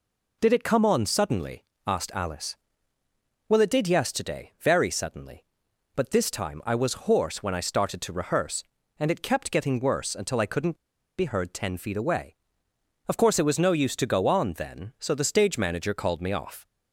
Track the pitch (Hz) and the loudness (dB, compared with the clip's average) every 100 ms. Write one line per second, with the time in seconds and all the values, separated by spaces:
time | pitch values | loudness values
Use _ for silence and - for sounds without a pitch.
0 | _ _ _ _ 220 233 - 220 214 156 | _ _ _ _ 4 4 4 4 6 4
1 | 104 - 208 101 69 64 _ _ - 92 | 2 0 0 0 -4 -10 _ _ -4 -4
2 | - 98 87 73 - - _ _ _ _ | -2 -4 -4 -6 -10 -12 _ _ _ _
3 | _ _ _ _ _ 220 214 262 185 175 | _ _ _ _ _ 4 6 4 4 2
4 | 127 - - 69 - _ 147 175 107 - | 2 -4 -6 -8 -12 _ 2 2 2 -2
5 | 85 73 67 - _ _ _ _ _ - | -6 -10 -16 -20 _ _ _ _ _ -4
6 | 131 233 226 - 82 73 - 117 127 - | 0 2 0 -4 -6 -6 -2 0 0 -2
7 | - 214 92 - 104 90 - 113 98 90 | 2 2 2 -4 -4 -2 -2 -2 -2 -4
8 | - 87 - 135 76 - - _ _ _ | -6 -6 -2 -2 -2 -8 -10 _ _ _
9 | 156 170 - 269 - 165 143 127 131 85 | -4 -2 -2 -2 0 -2 0 0 0 -2
10 | - 95 101 120 107 151 170 151 _ _ | -4 -8 -4 -2 0 -2 -2 -6 _ _
11 | _ - 180 98 90 - 98 90 - 101 | _ -4 -2 -2 -4 -4 -6 -4 -4 -4
12 | 131 143 69 _ _ _ _ _ _ _ | -2 -4 -6 _ _ _ _ _ _ _
13 | - 165 226 185 147 147 180 165 131 - | -6 4 4 4 2 2 2 2 0 0
14 | 117 98 107 190 120 80 80 120 98 _ | 0 2 4 2 0 -4 -10 -10 -14 _
15 | - 143 147 214 202 135 90 87 101 104 | -4 -2 2 4 2 2 -2 0 -2 -2
16 | 95 82 90 98 - - _ _ _ | -2 -2 -2 -4 -6 -16 _ _ _